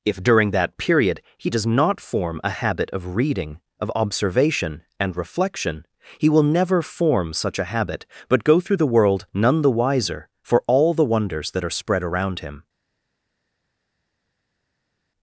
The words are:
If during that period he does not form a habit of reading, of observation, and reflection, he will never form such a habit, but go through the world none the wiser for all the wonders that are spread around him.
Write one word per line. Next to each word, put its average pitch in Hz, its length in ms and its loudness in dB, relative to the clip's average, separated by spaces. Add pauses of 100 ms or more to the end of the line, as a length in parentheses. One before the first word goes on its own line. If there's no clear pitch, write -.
If 95 180 -2
during 107 280 4
that 92 260 -2
period 117 440 0 (160)
he - 120 -6
does 107 160 -2
not 139 340 0
form 85 440 -4
a 104 60 -4
habit 95 420 -4
of 90 240 -8
reading, 98 440 -4 (200)
of 104 160 -4
observation, 104 840 0 (180)
and 95 160 -2
reflection, 87 680 -6 (320)
he 151 120 2
will 151 140 4
never 175 380 2
form 110 520 0
such - 260 -2
a 92 60 -4
habit, 90 400 -6 (220)
but 123 160 2
go 160 160 6
through 185 180 -2
the 151 100 2
world 104 460 4
none 123 280 2
the 147 100 4
wiser 113 560 -2 (140)
for - 240 2
all 147 280 4
the 156 120 2
wonders 104 460 -2
that 90 120 -4
are 85 60 -4
spread 92 340 -2
around 90 360 -2
him. 73 240 -12 (2500)